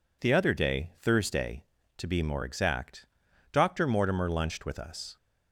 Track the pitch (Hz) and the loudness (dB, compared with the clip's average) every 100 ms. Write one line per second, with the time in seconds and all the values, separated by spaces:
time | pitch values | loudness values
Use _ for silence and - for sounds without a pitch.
0 | _ _ 120 151 196 98 73 67 87 _ | _ _ 2 4 2 2 0 0 -4 _
1 | - 117 98 73 60 58 _ _ _ - | 2 2 2 -2 -4 -8 _ _ _ -12
2 | 85 87 78 71 64 - 92 64 - - | -2 0 0 -2 -4 -2 -2 -2 -6 -16
3 | _ _ _ _ _ 143 180 185 156 107 | _ _ _ _ _ 2 2 2 2 2
4 | 98 92 87 82 80 - - - 78 - | 2 2 0 0 -2 -4 -8 -10 -12 -12
5 | - - _ _ _ | -14 -16 _ _ _